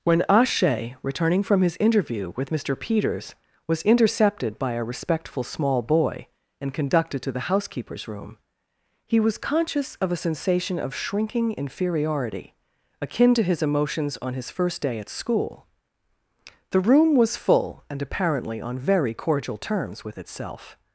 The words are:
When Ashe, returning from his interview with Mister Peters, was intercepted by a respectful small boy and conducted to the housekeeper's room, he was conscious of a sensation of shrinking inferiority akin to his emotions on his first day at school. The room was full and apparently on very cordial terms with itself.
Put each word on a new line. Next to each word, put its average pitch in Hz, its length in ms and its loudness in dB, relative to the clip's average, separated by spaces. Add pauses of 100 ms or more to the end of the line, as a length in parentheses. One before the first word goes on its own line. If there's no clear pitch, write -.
When 170 240 4
Ashe, 139 760 2
returning 165 400 0
from 190 180 4
his 175 180 2
interview 139 560 2
with 139 160 -2
Mister 143 240 -2
Peters, 131 600 -2 (320)
was 165 160 -2
intercepted 208 760 4
by 131 140 -2
a 120 120 -2
respectful 127 600 -4
small 135 400 -2
boy 123 420 0 (340)
and 139 140 -6
conducted 143 480 0
to 135 100 -4
the 123 200 -4
housekeeper's - 560 -4
room, 107 320 -10 (680)
he 226 140 2
was 214 180 2
conscious 302 600 -2
of 180 140 -2
a 170 120 -4
sensation 180 560 -2
of 131 160 -6
shrinking 220 580 -2
inferiority 147 1000 -2 (480)
akin 240 320 4
to 233 80 2
his 170 180 0
emotions 147 600 0
on 127 100 -4
his 127 180 -8
first 180 300 -2
day 123 180 -2
at 101 120 -10
school. - 560 -4 (1040)
The 190 100 2
room 294 340 6
was 233 220 2
full 110 540 0
and 139 100 -6
apparently 139 580 -2
on 123 200 -6
very 143 340 0
cordial 131 460 -4
terms 135 440 -6
with 107 140 -10
itself. - 600 -12 (160)